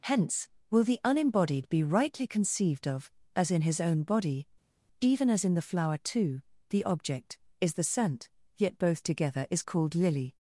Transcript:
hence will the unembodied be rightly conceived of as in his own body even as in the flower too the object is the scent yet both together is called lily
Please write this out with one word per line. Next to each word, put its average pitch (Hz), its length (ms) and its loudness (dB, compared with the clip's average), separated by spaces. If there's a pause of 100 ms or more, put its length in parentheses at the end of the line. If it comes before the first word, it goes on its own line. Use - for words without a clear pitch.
hence - 480 0 (200)
will 226 140 4
the 233 200 0
unembodied 214 640 2
be 160 140 2
rightly 226 440 0
conceived 190 600 -2
of 135 240 -6 (240)
as 185 160 2
in 170 100 2
his 156 180 0
own 165 240 0
body 156 440 -2 (540)
even 254 300 4
as 208 140 2
in 180 100 2
the 170 80 0
flower 160 340 -2
too 147 440 -2 (300)
the 202 140 2
object 151 540 -4 (220)
is 175 140 0
the 170 100 -2
scent 180 440 -2 (280)
yet 190 220 0
both 170 240 0
together 143 480 -2
is 175 120 -2
called 160 320 -2
lily 151 400 0 (160)